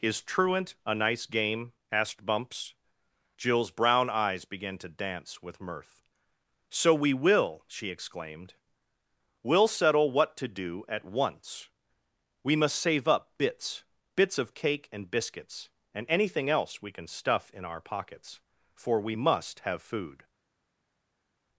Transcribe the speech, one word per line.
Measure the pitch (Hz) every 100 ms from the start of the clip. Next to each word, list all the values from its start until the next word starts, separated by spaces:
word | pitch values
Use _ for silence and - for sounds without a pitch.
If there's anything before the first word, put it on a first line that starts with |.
"Is | 110 110
truant | - - 185 185 185 -
a | 107
nice | 107 107 117 -
game?" | 113 107 110 120 _ _
asked | 107 110 -
Bumps. | 107 107 104 - - _ _ _ _ _ _ _
Jill's | 123 120 107
brown | - 117 123 127
eyes | 110 104 92
began | - 98 98 95
to | 90
dance | 78 98 90 - -
with | 87 -
mirth. | 92 78 - _ _ _ _ _ _ _ _
"So | - 170
we | 156 147
will," | 131 160 208 98 80 _
she | - 101
exclaimed. | 87 - 90 80 78 92 _ _ _ _ _ _ _ _ _
"We'll | 117 170 220
settle | - 165 147 151
what | 131 156 -
to | 135
do | 98 90 90 -
at | 107
once. | - 110 123 - - - - _ _ _ _ _ _ _
We | 135
must | 151 151 -
save | 175 151 143
up | 131 _ -
bits | 139 - - - _ _ _
bits | - 190 -
of | 117
cake | - 147 147 -
and | 104 92
biscuits, | 117 - 82 - - - _ _
and | 101 -
anything | 170 208 160 139
else | 147 85 -
we | 104
can | 92 82
stuff | - - 113 -
in | 101 90
our | 82
pockets, | - 101 - - - - _ _ _
for | _ 131 113
we | 107 110
must | 151 101 - -
have | 101 87
food." | - 110 82 69 _ _ _ _ _ _ _ _ _ _ _ _ _